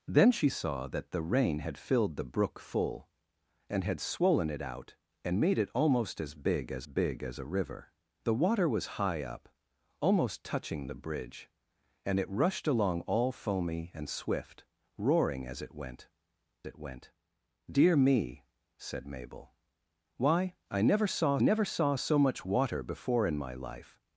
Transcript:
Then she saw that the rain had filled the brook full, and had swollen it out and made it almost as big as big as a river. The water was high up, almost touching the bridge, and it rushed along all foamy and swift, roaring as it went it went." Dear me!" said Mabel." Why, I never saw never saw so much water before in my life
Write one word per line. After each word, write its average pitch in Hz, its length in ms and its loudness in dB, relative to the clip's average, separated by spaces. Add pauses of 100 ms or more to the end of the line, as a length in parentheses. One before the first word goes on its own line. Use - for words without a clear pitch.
Then 156 240 8
she 151 180 2
saw 67 380 -2
that 71 240 -6
the 85 100 -2
rain 87 380 0
had 76 180 -6
filled 110 380 0
the 73 80 -4
brook 95 360 -2
full, 73 480 -4 (640)
and 98 140 -2
had 92 160 -2
swollen 139 500 2
it 71 120 -4
out 64 340 -8 (280)
and 90 160 0
made 165 200 2
it 101 140 0
almost 127 460 0
as 73 160 -6
big 73 380 -2
as 65 160 -6
big 71 380 -2
as 64 160 -6
a 67 60 -6
river. 71 480 -6 (320)
The 113 100 2
water 185 340 2
was 107 300 -2
high 90 240 0
up, 60 260 -10 (520)
almost 160 440 2
touching 76 440 -4
the 69 60 -6
bridge, 69 540 -8 (560)
and 98 140 2
it 92 100 0
rushed 127 380 0
along 101 360 2
all 120 300 0
foamy 85 600 -2
and 76 140 -8
swift, - 560 -6 (340)
roaring 101 480 0
as 65 160 -8
it - 120 -10
went 65 340 -10 (580)
it 71 120 -12
went." 67 340 -12 (600)
Dear 156 260 4
me!" 120 480 2 (320)
said 67 280 -8
Mabel." 64 460 -10 (680)
Why, 170 360 2 (160)
I 101 120 0
never 196 260 4
saw 139 320 0
never 202 260 4
saw 143 320 0
so 151 220 2
much 139 280 2
water 95 360 0
before 101 460 0
in 78 100 0
my 65 160 -4
life 58 460 -10 (160)